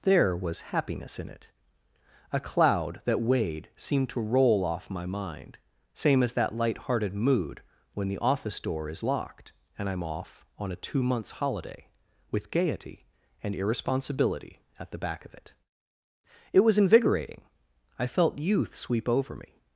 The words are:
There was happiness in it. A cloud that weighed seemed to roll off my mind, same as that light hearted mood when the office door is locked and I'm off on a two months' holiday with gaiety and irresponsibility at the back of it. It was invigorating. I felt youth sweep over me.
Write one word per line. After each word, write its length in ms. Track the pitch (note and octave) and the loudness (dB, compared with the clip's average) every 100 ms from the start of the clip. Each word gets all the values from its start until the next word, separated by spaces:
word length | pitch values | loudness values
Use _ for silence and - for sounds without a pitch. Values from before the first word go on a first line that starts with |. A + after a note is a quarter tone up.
There 320 | - F#3+ G2+ | 4 4 4
was 360 | F2 F2+ E2 - | 2 -2 -4 -4
happiness 480 | F3 - D#2+ - - | -4 -4 -8 -6 -8
in 100 | E2+ | -10
it. 200 | - - _ _ _ _ _ _ _ _ | -12 -20 _ _ _ _ _ _ _ _
A 60 | C#3 | -6
cloud 600 | - - D#3 F#2+ D#2+ F2+ | -2 4 4 4 0 -4
that 160 | - G#2+ | -2 0
weighed 480 | A2+ C3 F#2+ D#2 - | 2 2 2 -4 -10
seemed 340 | - - C#3+ C3 | -16 -2 0 0
to 120 | B2+ | -2
roll 440 | G#2+ B2+ C3 G#2 | 0 4 4 4
off 240 | F2 E2 - | 2 -2 -4
my 160 | F2+ | -6
mind, 540 | F2+ G2 F#2+ D2+ - - _ _ _ | -4 -4 -4 -8 -14 -20 _ _ _
same 300 | - D3+ C3+ | -2 2 4
as 100 | B2 | 2
that 220 | - A2 | 0 -2
light 240 | A#2 A#2 - | 0 -2 -2
hearted 340 | - A#2+ G#2 | -2 -2 0
mood 480 | G2+ B2 B2 D2+ - - _ _ | 0 2 2 0 -8 -18 _ _
when 140 | - G2 | -4 -2
the 100 | G2 | 0
office 420 | A#2+ C#3 G#2+ - | 0 0 -4 -6
door 300 | G#2 D#2+ D2+ | -4 -4 -6
is 140 | E2 | -4
locked 480 | A#2 C3+ - - - _ _ - | -2 -2 -6 -14 -20 _ _ -6
and 100 | G2+ | -4
I'm 160 | F#2 | -2
off 420 | E2 D#2+ E2 - _ - | -4 -6 -8 -18 _ -8
on 140 | G2 | -6
a 60 | F2+ | -6
two 260 | - C3+ | -4 0
months' 360 | B2+ A#2+ - - | 0 -2 -4 -6
holiday 480 | C#3+ G2+ - - - _ _ _ _ | -4 -4 -8 -14 -18 _ _ _ _
with 200 | G#2+ - | -4 -2
gaiety 540 | E3 F3+ G#2+ - - _ _ _ _ | -2 0 -4 -8 -16 _ _ _ _
and 100 | G#2 | -6
irresponsibility 1040 | F2 G2+ A2+ - C3+ - C3+ A#2 E2 G1+ - _ _ | -2 0 0 0 -2 -2 0 0 0 -8 -20 _ _
at 120 | F2+ | -10
the 60 | F2 | -6
back 280 | F2+ D#2+ | -6 -6
of 80 | - | -12
it. 200 | - - _ _ _ _ _ _ _ _ - _ | -20 -20 _ _ _ _ _ _ _ _ -20 _
It 100 | F#3 | 4
was 160 | A3+ G3+ | 6 6
invigorating. 680 | G3 A3+ A#3 F2+ C#2+ - _ _ _ _ _ - | 6 6 6 0 -2 -12 _ _ _ _ _ -6
I 80 | B2 | -4
felt 320 | - E3+ - | 2 2 0
youth 360 | D#3+ G#3 G#2+ | -2 0 -2
sweep 320 | - - A#2 A#2+ | -6 -2 -2 0
over 280 | B2 C3 | -2 -2
me. 260 | D2 - _ _ | -12 -14 _ _